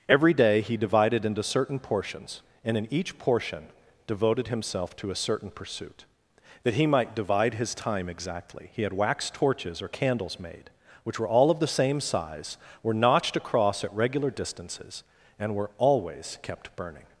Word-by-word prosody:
Every 165 +4 +8
day 105 -8 +6
he 115 +2 -3
divided 110 +1 +3
into 105 0 -1
certain 135 +4 0
portions, 135 - -5 0.2
and 115 0 +1
in 110 +1 -4
each 170 +6 -2
portion - - -1 0.4
devoted 110 +2 +1
himself 105 -6 -4
to - - -6
a - - -6
certain - - -2
pursuit. - - -11 0.6
That 120 - +1
he 155 +3 +4
might 135 -7 +3
divide 110 +2 +1
his 115 -1 -2
time 95 -5 -4
exactly, 85 0 -10
he 110 - -3
had 100 -2 -2
wax 105 +2 0
torches 125 - -1
or - - -7
candles 125 -4 -2
made, 85 -3 -15 0.3
which - - -6
were 115 - -1
all 125 +6 +6
of 170 -1 +3
the 160 - +2
same 135 +1 +2
size, 80 - -4 0.3
were 115 0 +1
notched 120 +3 +4
across 100 0 +1
at - - -5
regular 130 +7 +1
distances, - - -9 0.4
and 105 0 -3
were 100 0 -4
always 135 -2 +1
kept - - -11
burning. - - -11
115 Hz, 170 wpm, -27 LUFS, 105-130 Hz, 0.6 s, Every